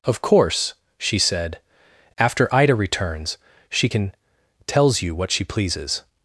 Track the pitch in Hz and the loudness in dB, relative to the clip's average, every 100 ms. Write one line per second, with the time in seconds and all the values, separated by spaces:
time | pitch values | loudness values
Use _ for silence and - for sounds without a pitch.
0 | - 120 - 202 92 - - - _ _ | -2 -2 4 4 4 -2 -6 -10 _ _
1 | - 101 - 87 85 82 _ _ _ _ | -4 0 0 -2 -6 -10 _ _ _ _
2 | _ - 117 - 123 127 143 117 98 - | _ 0 0 2 2 4 4 2 0 -2
3 | 90 80 80 - _ _ _ - 127 113 | -4 -6 -8 -10 _ _ _ -2 0 0
4 | 98 - _ _ _ _ - 143 143 113 | -2 -6 _ _ _ _ -2 2 4 2
5 | 87 82 92 - 98 - 95 78 71 - | -4 -4 -4 -4 -4 -2 -2 -4 -6 -10
6 | _ _ | _ _